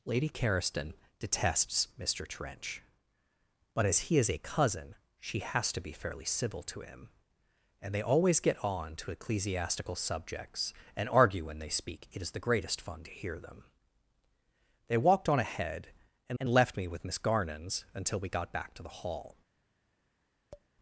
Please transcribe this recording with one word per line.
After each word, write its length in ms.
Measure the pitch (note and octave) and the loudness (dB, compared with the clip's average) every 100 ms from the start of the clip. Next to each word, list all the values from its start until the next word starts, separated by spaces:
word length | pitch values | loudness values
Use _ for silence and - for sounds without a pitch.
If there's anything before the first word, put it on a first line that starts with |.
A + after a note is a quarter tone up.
Lady 260 | - A#2+ D3+ | 2 0 0
Carriston 640 | - A#2 F#2 - - D2+ - - _ | 0 2 2 2 -4 -6 -10 -20 _
detests 680 | G#2+ - F#2 - - - - - | -4 2 2 2 0 0 -2 -4
Mister 280 | F2+ - | -6 -4
Trench, 580 | - - C#3 C#3 - - - _ _ _ _ _ _ _ _ | -8 -8 -10 -8 -10 -12 -16 _ _ _ _ _ _ _ _
but 100 | - | 2
as 220 | G#2 - - | 4 2 4
he 100 | D#3 | 4
is 140 | A2+ | 4
a 80 | D#2 | 0
cousin 560 | - - C3+ F#2+ C#2+ - _ _ | -2 2 2 2 -10 -18 _ _
she 240 | - - | -6 -6
has 320 | - B2 - | 0 0 0
to 80 | - | -4
be 100 | E2+ | -8
fairly 340 | - - - | -8 -8 -6
civil 380 | - - A#2 E2+ | -6 -2 -2 -4
to 160 | - - | -10 -10
him, 320 | - - - _ _ _ _ _ _ _ | -12 -16 -20 _ _ _ _ _ _ _
and 120 | G2+ | -4
they 100 | G2+ | -2
always 360 | G#2+ C#3+ F#3 E3 | 4 6 6 4
get 240 | D#3+ - | 2 2
on 320 | G#2 F#2 D#2 | -2 -2 -4
to 160 | D#2+ - | -8 -8
ecclesiastical 880 | F2 - G#2+ G2 F2+ E2+ - - F2 | -8 -2 -2 0 -2 -2 -4 -4 -6
subjects 760 | - E2+ - E2+ - - - - - | -4 -4 -4 -10 -8 -6 -6 -8 -12
and 140 | - A2 | -6 4
argue 360 | A#2+ A#2+ F#2 | 8 8 6
when 140 | D2+ D#2 | -6 -8
they 100 | D#2 | -6
speak; 380 | - - E2 - | -6 -6 -12 -12
it 100 | - | -8
is 80 | E2+ | -8
the 160 | - A#2+ | -6 2
greatest 340 | A2+ F2 - | 2 2 -6
fun 220 | - D#2+ | -6 -10
to 80 | E2 | -14
hear 300 | - F#2+ D#2+ | -10 -8 -8
them. 240 | - - - _ _ _ _ _ _ _ _ _ _ _ _ | -12 -18 -20 _ _ _ _ _ _ _ _ _ _ _ _
They 100 | A#2 | 4
walked 320 | D3+ F#3+ - | 6 6 4
on 120 | C#3 | 2
ahead 480 | - - E2 D#2+ - - _ _ - | 2 -2 -4 -4 -12 -20 _ _ -8
and 100 | B2 | -4
and 100 | A#2+ | 4
left 300 | B2 B2 - | 6 6 2
me 100 | F2+ | -4
with 160 | E2+ | -4
Miss 140 | F#2 - | -6 -2
Garnons 680 | A2 A2 E2+ D2+ F2 - - | 2 2 0 -6 -6 -8 -8
until 260 | G2+ F#2 G#2 | -6 -4 -4
we 100 | F#2+ | -2
got 240 | F2 E2+ | -4 -2
back 200 | E2 - - | -6 -8 -12
to 60 | |
the 180 | F2+ - | -14 -8
hall. 360 | F2+ D#2 - - _ _ _ _ _ _ _ _ _ _ _ - _ _ | -6 -6 -8 -20 _ _ _ _ _ _ _ _ _ _ _ -20 _ _